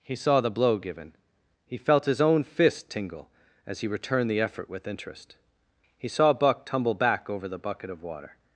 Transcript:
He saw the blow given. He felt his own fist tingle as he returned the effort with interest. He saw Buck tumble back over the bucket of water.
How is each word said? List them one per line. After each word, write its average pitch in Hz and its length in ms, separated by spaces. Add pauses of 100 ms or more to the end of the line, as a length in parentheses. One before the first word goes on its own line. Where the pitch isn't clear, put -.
He 131 120
saw 139 260
the 117 100
blow 117 260
given. 82 380 (500)
He 123 120
felt 147 280
his 131 160
own 156 220
fist - 460
tingle 85 400 (360)
as - 160
he 113 60
returned 117 420
the 107 120
effort 104 280
with 95 180
interest. - 500 (600)
He 127 100
saw 151 260
Buck 131 320
tumble 117 300
back 113 340
over 98 180
the 90 120
bucket 101 300
of 85 120
water. 78 360 (180)